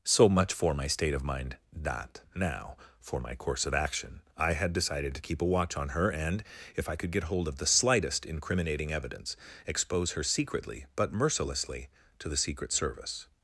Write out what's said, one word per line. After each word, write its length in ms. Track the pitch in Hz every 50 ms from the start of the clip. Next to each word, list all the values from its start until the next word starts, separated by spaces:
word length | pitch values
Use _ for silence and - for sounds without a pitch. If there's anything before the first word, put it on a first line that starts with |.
| _
So 240 | - - - 120
much 260 | 101 98 92 95 - -
for 200 | - 92 82 73
my 140 | 71 67
state 260 | 69 - - 82 78 71
of 100 | 69 67
mind; 340 | 71 67 65 65 65 - - _ _
that 500 | - 80 76 71 62 - - - _ - - - -
now, 400 | 87 95 82 64 - 101 101 - - - - _ _
for 200 | - - - 65
my 160 | 62 58 64
course 300 | - - 71 67 - -
of 80 | 67 67
action. 480 | 73 76 73 - - - - 64 - - _ _
I 180 | - 80 82 82
had 200 | 78 98 87 87
decided 400 | 90 85 - 73 71 71 69 67
to 60 | -
keep 200 | - - - -
a 40 | 87
watch 320 | 90 92 90 85 82 -
on 120 | 71 71 71
her, 220 | 69 82 90 110
and, 320 | - 78 78 82 90 107 104 - - - - - -
if 140 | - 80 -
I 60 | 78
could 160 | - - 87
get 140 | 82 101 85
hold 240 | 80 92 90 85 78
of 80 | 69
the 100 | 71 78
slightest 580 | - - - - 123 131 110 82 69 - - -
incriminating 680 | 80 80 76 - - 87 90 85 80 76 73 76 76
evidence, 440 | 78 78 - 64 - - - - - - - - - - -
expose 460 | - 78 - - - - 90 90 85
her 120 | - 78 73
secretly, 640 | - - - 147 - - - - - 58 - - - _
but 160 | - 107 -
mercilessly, 760 | - 104 135 156 - - 71 67 73 - - - 65 64 65 - _ _ _ _ _ _
to 100 | - 80
the 80 | 76
Secret 360 | 71 - - 71 - 67 -
Service. 560 | - - 78 69 58 - - - - - - _ _ _